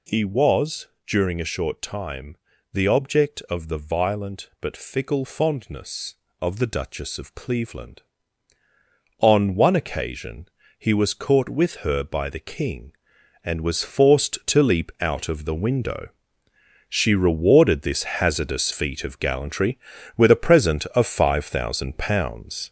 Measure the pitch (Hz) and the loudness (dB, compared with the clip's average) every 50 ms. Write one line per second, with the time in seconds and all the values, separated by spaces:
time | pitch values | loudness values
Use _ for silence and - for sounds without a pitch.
0 | _ - - 113 107 98 98 123 147 135 95 104 143 160 - - - _ _ _ | _ -2 -2 -2 -2 0 0 2 4 4 4 2 0 -2 -6 -14 -16 _ _ _
1 | _ - - 101 98 92 85 85 82 - - - 87 78 - _ - - - 104 | _ -2 0 0 0 0 -2 -4 -6 -6 -4 -4 -4 -4 -4 _ -10 -10 -8 -8
2 | 95 80 69 65 67 73 78 _ _ _ _ _ _ _ - 95 92 95 113 135 | -8 -8 -10 -10 -12 -14 -18 _ _ _ _ _ _ _ -4 0 2 2 2 2
3 | 139 - - 151 147 143 _ - - - 87 87 80 80 82 76 76 76 80 85 | 0 2 2 2 2 2 _ -18 -8 -6 -6 -6 -4 -6 -6 -6 -4 -4 -2 0
4 | 90 95 104 104 101 101 98 - - _ _ _ - 76 - - - - - 135 | 0 0 -2 -4 -6 -8 -10 -12 -16 _ _ _ -8 -8 -8 -8 -20 -6 -6 -6
5 | 135 - 147 139 131 - - - 156 160 151 127 - - 76 64 - - - - | -2 -2 -4 -4 -4 -6 -2 -2 0 0 0 -4 -8 -12 -14 -14 -12 -12 -12 -12
6 | - - - _ _ _ _ _ 82 87 95 110 127 113 - 71 65 - - - | -12 -12 -14 _ _ _ _ _ -4 -4 -2 -2 -4 -2 -2 -6 -6 -6 -10 -12
7 | 71 - - - - - _ - - - 123 120 117 - - - 60 58 - - | -10 -10 -10 -12 -14 -14 _ -16 -6 -4 -4 -4 -4 -6 -10 -14 -14 -14 -18 -20
8 | _ _ _ _ _ _ _ _ _ _ _ _ _ _ _ _ _ _ _ _ | _ _ _ _ _ _ _ _ _ _ _ _ _ _ _ _ _ _ _ _
9 | _ _ _ _ - 110 107 104 101 98 92 95 123 170 190 170 - - - 78 | _ _ _ _ 6 6 6 6 4 2 2 4 4 4 4 0 -2 -4 -6 -6
10 | 60 58 65 - - 57 57 - 82 _ _ _ _ _ _ _ - 113 107 104 | -6 -6 -8 -10 -12 -12 -14 -14 -18 _ _ _ _ _ _ _ 0 0 2 2
11 | 104 101 - _ - - 139 135 123 - - 135 170 175 - - - 80 71 69 | 2 0 -2 _ 0 2 2 2 2 0 -2 -2 -2 -2 -2 -6 -4 -2 -2 -2
12 | 69 - - 73 69 71 67 67 _ - - - 147 120 73 58 57 69 _ _ | -4 -4 -4 -4 -4 -4 -8 -10 _ -12 -8 -6 -6 -6 -6 -8 -14 -20 _ _
13 | _ _ _ _ _ _ _ _ _ 87 82 80 80 85 82 - - - - - | _ _ _ _ _ _ _ _ _ -4 -4 -2 -2 -2 -2 -2 -6 -6 2 4
14 | 135 139 147 139 - - - - _ - - 143 143 123 92 82 78 - - _ | 6 8 6 6 4 -4 -6 -8 _ 0 2 2 4 4 2 0 0 -6 -8 _
15 | 90 80 73 67 - - 80 76 76 80 78 80 95 117 135 131 110 - 50 50 | -4 -4 -2 -4 -4 -6 -6 -4 -4 -6 -4 -2 -2 -2 -2 -2 -4 -6 -8 -8
16 | 50 - _ _ _ _ _ _ _ _ _ _ _ _ _ _ _ _ - - | -10 -14 _ _ _ _ _ _ _ _ _ _ _ _ _ _ _ _ -4 0
17 | - 117 104 95 92 87 80 78 82 95 127 156 160 120 82 69 - - 71 - | 2 2 4 4 4 4 2 4 6 8 8 8 8 6 2 0 0 -4 -4 -4
18 | - - - - 92 85 78 - 76 67 67 - - - - - 78 73 65 - | -6 -6 -4 0 0 0 0 0 -4 -4 -4 -4 -4 -6 -4 -4 -6 -6 -6 -8
19 | - 67 67 _ - 71 65 65 69 71 - - 95 110 139 _ _ - - - | -10 -10 -8 _ -4 -4 -4 -4 -6 -8 -2 0 0 -2 -2 _ _ -20 -20 -20
20 | - - _ - 113 107 92 - - - 170 156 117 85 78 73 - - - 123 | -20 -12 _ 4 8 8 8 6 8 6 6 6 6 2 0 0 -4 -2 0 0
21 | 113 - - - 82 71 71 73 - - - 67 60 57 58 - - 67 - - | 0 0 2 2 2 2 2 0 -4 -4 -6 -4 -4 -4 -6 -6 -6 -6 -6 -6
22 | - - 104 98 80 58 57 57 50 - - - - - | -4 -2 0 0 0 -2 -6 -12 -14 -14 -12 -12 -12 -12